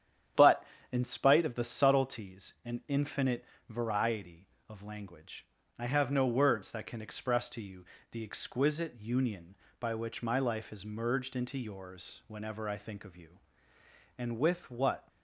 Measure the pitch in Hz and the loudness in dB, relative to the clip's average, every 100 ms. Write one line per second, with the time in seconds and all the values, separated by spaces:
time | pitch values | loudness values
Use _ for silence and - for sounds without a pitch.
0 | _ _ _ - 143 - - - - 123 | _ _ _ 8 10 8 -2 -20 -4 -2
1 | 123 - 139 156 160 120 117 - 139 139 | -2 2 6 6 4 -2 -4 4 6 6
2 | 131 - 98 95 - - 117 120 - 139 | 2 -4 -10 -10 -14 -10 -8 -8 -2 -2
3 | 143 - 131 120 - - - 107 117 104 | 0 0 0 0 -6 -20 -8 -4 0 2
4 | 117 110 87 85 - _ - 101 104 107 | 2 0 -6 -18 -20 _ -16 -12 -10 -8
5 | 98 80 82 - _ _ _ - 120 147 | -10 -12 -14 -16 _ _ _ -8 0 0
6 | 135 143 131 120 143 110 - 110 - 113 | 2 2 2 4 4 2 -2 -8 -8 -10
7 | 113 - - 120 - - 101 92 90 - | -8 -6 0 0 0 -8 -10 -12 -18 -20
8 | _ 117 110 - - 123 143 151 165 117 | _ -8 -6 -6 -4 0 0 0 -6 -8
9 | 107 123 127 95 85 98 - _ 117 113 | -2 0 0 -2 -12 -20 -20 _ -4 -2
10 | 117 - 117 127 127 110 - 101 101 107 | -4 -4 -2 0 0 -2 -6 -12 -8 -4
11 | 117 131 127 127 123 135 110 95 92 92 | -2 -2 -2 -6 -4 -6 -8 -10 -12 -12
12 | - - - 107 107 107 107 104 - 104 | -14 -14 -12 -8 -6 -4 -4 -4 -8 -10
13 | 98 85 80 90 _ _ _ _ - - | -12 -16 -20 -20 _ _ _ _ -20 -20
14 | _ - 120 117 156 180 - 120 131 90 | _ -6 -6 2 0 0 -8 0 0 0
15 | - _ | -10 _